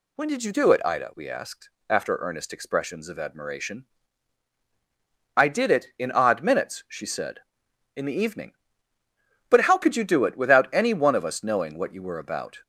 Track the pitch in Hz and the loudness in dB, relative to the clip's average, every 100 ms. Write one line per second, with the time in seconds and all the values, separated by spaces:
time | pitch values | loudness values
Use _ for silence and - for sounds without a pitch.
0 | _ - 302 269 220 202 247 - - 78 | _ -8 -6 -4 -4 2 6 6 2 -4
1 | 64 - 69 62 - - - _ _ 107 | -8 -12 -10 -10 -12 -16 -20 _ _ 0
2 | - 90 90 80 - - - 90 - 85 | 0 -4 -4 -8 -12 -14 -4 -4 -4 -14
3 | 80 80 73 73 73 71 - 107 135 _ | -14 -10 -10 -10 -12 -10 -10 -12 _ _
4 | _ _ _ _ _ _ _ _ _ _ | _ _ _ _ _ _ _ _ _ _
5 | _ _ _ - 147 180 254 131 - - | _ _ _ 2 2 2 2 2 0 -10
6 | 127 - 127 - 190 165 - - _ - | -2 2 4 2 2 0 -2 -10 _ -12
7 | 104 - 71 - _ _ _ _ _ - | -8 -6 -8 -10 _ _ _ _ _ -10
8 | 139 135 220 214 69 _ _ _ _ _ | -6 -4 -4 -6 -16 _ _ _ _ _
9 | _ _ _ _ _ 240 240 370 339 233 | _ _ _ _ _ 4 6 4 2 0
10 | 196 160 101 - 127 131 131 170 233 202 | 0 2 2 0 6 6 6 0 0 2
11 | 143 117 82 - 107 104 80 78 95 95 | 2 2 -2 -6 -2 -2 -2 -4 -8 -6
12 | 92 85 73 76 58 - | -10 -10 -8 -8 -8 -14